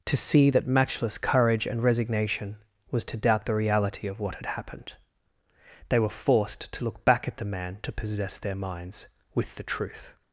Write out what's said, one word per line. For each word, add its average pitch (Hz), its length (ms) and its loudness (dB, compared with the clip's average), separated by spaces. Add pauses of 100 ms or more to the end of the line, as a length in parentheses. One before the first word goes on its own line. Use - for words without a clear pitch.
To - 120 2
see 143 320 8
that 131 180 2
matchless 131 500 2
courage 117 500 2
and 117 160 -4
resignation 110 720 0 (340)
was 117 140 -2
to - 120 -6
doubt 110 280 2
the 113 100 0
reality 107 520 0
of 98 120 -8
what 98 160 -4
had - 100 -12
happened. - 480 -10 (960)
They 120 100 4
were 110 100 2
forced - 640 0
to - 120 -8
look 113 220 -8
back 123 220 4
at 120 100 -8
the 110 80 -6
man 92 380 -6
to - 80 -8
possess 104 460 -4
their 98 180 -4
minds 92 540 -6 (260)
with - 220 -4
the - 80 -10
truth. - 500 -8 (200)